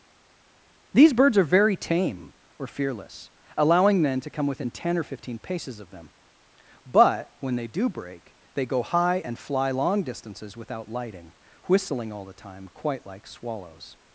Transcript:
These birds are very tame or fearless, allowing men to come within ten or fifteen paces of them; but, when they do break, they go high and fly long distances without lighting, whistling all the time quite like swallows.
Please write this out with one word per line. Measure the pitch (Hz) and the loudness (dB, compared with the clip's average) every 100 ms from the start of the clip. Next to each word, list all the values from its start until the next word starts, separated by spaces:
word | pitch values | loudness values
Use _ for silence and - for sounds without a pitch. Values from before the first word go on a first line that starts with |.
| _ _ _ _ _ _ _ _ _ | _ _ _ _ _ _ _ _ _
These | 202 311 | 8 8
birds | 240 277 208 | 8 4 4
are | 156 185 | 4 4
very | 214 | 4
tame | 196 - 170 180 92 78 _ _ _ | 0 0 0 0 -4 -14 _ _ _
or | 131 | -10
fearless, | - 139 113 85 - - _ _ - | -4 -4 -4 -10 -18 -20 _ _ 0
allowing | 151 170 202 196 | 4 6 6 6
men | 147 131 | 2 0
to | 143 | -4
come | - | -4
within | 143 135 117 | -4 -2 -6
ten | - 175 | -4 -2
or | 175 | -2
fifteen | 151 131 - 113 | -4 -8 -8 -10
paces | - 180 - 104 | -6 -6 -6 -12
of | 92 | -16
them; | 90 80 _ _ _ _ _ _ - | -18 -18 _ _ _ _ _ _ -20
but, | 127 156 208 110 - _ | 2 6 6 4 -8 _
when | 131 | -2
they | 120 | -2
do | 117 143 240 | -2 -2 -2
break, | 127 90 87 _ _ _ | -4 -12 -16 _ _ _
they | - 127 | -4 -2
go | 131 | -2
high | 117 175 175 185 | 0 0 2 0
and | - 117 | -4 -10
fly | - 135 135 | -4 -2 0
long | 131 151 202 | 0 0 0
distances | 139 117 113 95 107 101 | -2 -8 -12 -14 -14 -14
without | 113 113 110 | -10 -10 -8
lighting, | 117 120 92 82 _ _ _ | -8 -8 -12 -18 _ _ _
whistling | - 190 - 127 113 | 0 0 2 -6 -4
all | 104 | -8
the | 95 | -12
time | - 101 95 95 | -14 -16 -16 -16
quite | - 151 135 101 | -6 -4 -4 -10
like | 98 | -16
swallows. | - - 120 110 87 80 - - _ | -18 -12 -10 -10 -12 -18 -20 -20 _